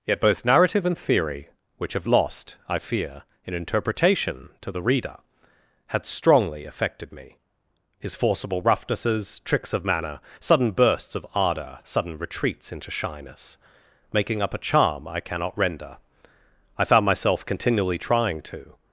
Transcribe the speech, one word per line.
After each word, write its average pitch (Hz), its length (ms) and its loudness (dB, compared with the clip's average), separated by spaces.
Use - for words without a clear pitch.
Yet 104 160 0
both 104 240 4
narrative 170 400 4
and 180 120 0
theory 76 520 -2
(which - 160 -6
have 92 140 -4
lost, 110 500 0
I 90 120 -2
fear, 73 440 -6
in 92 80 -6
interpretation 87 960 0
to - 100 -8
the 87 100 -6
reader) 117 360 -2
had - 200 -4
strongly 90 580 2
affected - 460 -6
me; 67 260 -18
his - 160 -6
forcible 95 480 0
roughnesses, 110 760 0
tricks - 320 -2
of 92 120 -4
manner, 82 340 -2
sudden 127 320 4
bursts 104 460 2
of 87 180 -8
ardour, 80 480 0
sudden 85 340 -4
retreats - 540 -4
into 80 220 -10
shyness, 73 640 -8
making 107 280 0
up 98 140 -2
a 107 40 -6
charm 80 500 0
I 82 100 -4
cannot 87 400 -4
render. 76 380 -2
I 92 80 2
found 110 200 6
myself 98 400 2
continually 98 540 0
trying 110 440 0
to - 360 -14